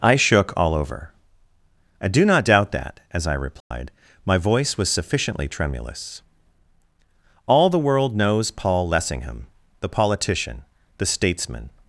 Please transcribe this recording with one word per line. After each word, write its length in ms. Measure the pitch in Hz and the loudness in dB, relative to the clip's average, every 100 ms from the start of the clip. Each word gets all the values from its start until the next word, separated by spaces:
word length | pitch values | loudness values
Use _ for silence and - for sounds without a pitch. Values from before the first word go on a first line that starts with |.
I 120 | - | 4
shook 360 | 139 - 104 95 - | 2 4 4 4 0
all 160 | 85 | 0
over. 380 | 78 69 55 - _ _ _ _ _ _ _ _ _ | 0 -4 -8 -14 _ _ _ _ _ _ _ _ _
I 60 | 98 | -2
do 180 | 101 | 2
not 220 | 202 180 113 | 4 4 6
doubt 260 | 101 101 | 4 4
that, 300 | - - - _ | -6 -8 -18 _
as 160 | 85 82 | -4 -2
I 60 | |
replied, 580 | 71 67 - _ 60 64 _ _ _ | -4 -6 -10 _ -12 -12 _ _ _
my 140 | - 92 | 0 2
voice 400 | 92 117 143 - | 4 2 0 -2
was 100 | 95 | -2
sufficiently 640 | - - 139 - - 69 | -2 -2 -4 -2 -6 -8
tremulous. 720 | - 76 64 58 62 - - _ _ _ _ _ _ _ _ _ _ _ _ - | -4 -4 -4 -10 -12 -16 -16 _ _ _ _ _ _ _ _ _ _ _ _ 2
'All 200 | 139 185 | 4 4
the 160 | 175 | 2
world 320 | 143 135 135 107 | 2 2 2 2
knows 340 | 101 107 110 | 2 2 -2
Paul 380 | - 98 92 87 | -4 0 0 2
Lessingham, 600 | 82 - 67 62 58 60 _ _ _ | 0 -2 -8 -8 -12 -16 _ _ _
the 80 | 95 | -6
politician, 720 | - 107 101 - 90 - 60 - _ _ - | 0 0 0 -2 -4 -6 -12 -18 _ _ -6
the 60 | 101 | -6
statesman. 640 | - 98 85 - 58 55 _ | 0 0 0 -8 -12 -14 _